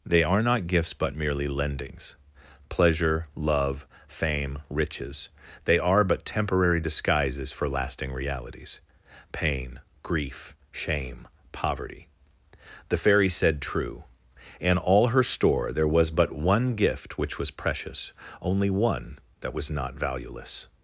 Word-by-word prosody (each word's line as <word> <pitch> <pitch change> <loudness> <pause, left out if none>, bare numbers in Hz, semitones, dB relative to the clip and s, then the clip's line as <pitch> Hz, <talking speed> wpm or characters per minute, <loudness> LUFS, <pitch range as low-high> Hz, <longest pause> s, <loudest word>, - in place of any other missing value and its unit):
They 85 -1 +5
are 95 +6 +3
not 120 -5 +2
gifts, 85 -2 +1
but 70 - -2
merely 75 -2 -1
lendings. 70 0 -5 0.5
Pleasure, 80 -2 +3
Love, 70 -2 -1 0.2
Fame, 70 -3 -2
Riches: 70 0 -3 0.4
they 85 - +6
are 95 +4 +4
but 90 -4 0
temporary 95 -5 +2
disguises 75 -3 0
for - - -3
lasting 65 -1 -3
realities 65 -1 -6 0.5
Pain, 65 -5 -2 0.2
Grief, 75 -5 -5 0.2
Shame, 65 -6 -4 0.2
Poverty. - - -5 0.8
The - - +2
fairy 100 -2 +5
said 80 -4 +3
true; - - -4 0.5
in 90 +2 +3
all 100 +6 +5
her 130 +2 +5
store - - +4
there 80 -1 +1
was 80 +1 +4
but 80 - +2
one 100 - +2
gift 105 - -1
which - - -3
was - - +1
precious, - - -3 0.3
only 100 +2 +1
one 105 +5 -1 0.2
that - - -5
was - - -2
not 70 -3 -4
valueless. 65 -3 -5
80 Hz, 130 wpm, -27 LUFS, 70-90 Hz, 0.8 s, they